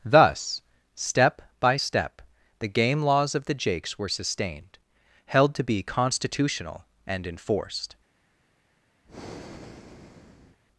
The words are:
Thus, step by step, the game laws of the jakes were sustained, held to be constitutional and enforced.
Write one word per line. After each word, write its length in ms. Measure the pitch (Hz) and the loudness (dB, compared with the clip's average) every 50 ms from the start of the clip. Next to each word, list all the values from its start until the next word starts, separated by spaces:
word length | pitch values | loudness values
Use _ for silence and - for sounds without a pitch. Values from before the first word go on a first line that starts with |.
| - | 0
Thus, 580 | 107 123 156 143 87 71 - - - - - _ _ _ _ _ _ _ | 6 8 8 8 8 4 -4 -10 -10 -10 -12 _ _ _ _ _ _ _
step 480 | - - - - 127 123 151 - - - - _ _ | -10 -8 -2 4 4 4 4 4 -2 -20 -20 _ _
by 180 | - 123 131 | 2 2 2
step, 460 | 139 - - - 110 80 - _ - - _ _ _ _ _ _ _ | 2 -2 -2 -2 -2 -2 -2 _ -18 -20 _ _ _ _ _ _ _
the 100 | 113 104 | -10 -2
game 320 | 98 120 113 120 143 151 | 0 2 2 2 2 0
laws 340 | 151 143 139 139 143 143 - | 2 2 2 2 2 0 -2
of 100 | 147 - | -4 -2
the 80 | - 147 | -4 -6
jakes 460 | 123 - 107 92 80 - - - - | -2 0 -2 -2 -2 -4 -10 -8 -8
were 100 | 104 92 | -6 -6
sustained, 680 | - - 95 - - - 104 92 78 73 - - - _ _ _ _ _ _ _ _ _ _ | -6 -6 -6 -6 -4 -4 -4 -6 -6 -10 -16 -20 -20 _ _ _ _ _ _ _ _ _ _
held 280 | - - 135 139 147 147 | 2 6 6 6 6 4
to 80 | - 131 | -2 0
be 200 | - 113 98 95 | 0 0 -2 -2
constitutional 1000 | - - 123 123 131 - - - 123 - - 143 143 - - 87 78 - - - _ _ _ _ | -4 -2 0 0 0 0 -2 -4 -4 -2 -2 -2 -2 -2 -6 -8 -10 -12 -14 -18 _ _ _ _
and 220 | - 95 92 90 | -8 -6 -6 -6
enforced. 680 | 87 85 85 - - 110 90 - - - - - - - _ _ _ _ _ _ _ _ _ _ _ _ _ _ _ _ _ _ _ _ _ _ - - - - - - - - - - - - - - - - - - - - - - - - - - - - - _ _ _ _ _ | -8 -10 -8 -2 0 0 0 0 -6 -10 -10 -10 -12 -16 _ _ _ _ _ _ _ _ _ _ _ _ _ _ _ _ _ _ _ _ _ _ -20 -18 -16 -16 -16 -16 -16 -16 -18 -18 -18 -18 -18 -20 -20 -20 -20 -20 -20 -20 -20 -20 -20 -20 -20 -20 -20 -20 -20 _ _ _ _ _